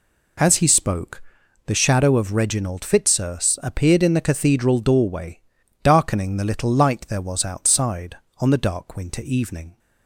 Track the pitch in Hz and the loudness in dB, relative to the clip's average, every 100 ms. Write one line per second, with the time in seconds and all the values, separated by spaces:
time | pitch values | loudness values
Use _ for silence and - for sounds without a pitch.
0 | _ _ _ - 160 - 160 - - 87 | _ _ _ 0 2 4 2 2 0 -4
1 | 85 - - _ _ _ - 107 - 127 | -6 -14 -18 _ _ _ -4 0 2 4
2 | 143 127 98 107 110 107 95 92 - 208 | 4 2 0 -2 -2 -2 -6 -8 0 0
3 | - - 87 87 - - - - 147 175 | 2 -2 -4 -4 -4 -4 -6 0 2 4
4 | 175 165 160 143 147 139 123 127 113 131 | 4 2 0 0 2 2 2 0 2 2
5 | 110 87 82 - _ _ _ _ 139 156 | 2 -4 -10 -16 _ _ _ _ 4 4
6 | - 104 95 98 101 110 120 127 143 123 | 4 -4 -2 -2 -2 -2 0 2 2 0
7 | - 104 92 92 95 90 - - 123 90 | -6 -8 -6 -6 -6 -4 0 0 0 -4
8 | 87 - _ _ 127 139 107 87 - - | -10 -18 _ _ 0 2 0 -4 -10 -12
9 | 87 - - 127 113 85 82 _ _ _ | -10 -10 -4 -4 -4 -8 -14 _ _ _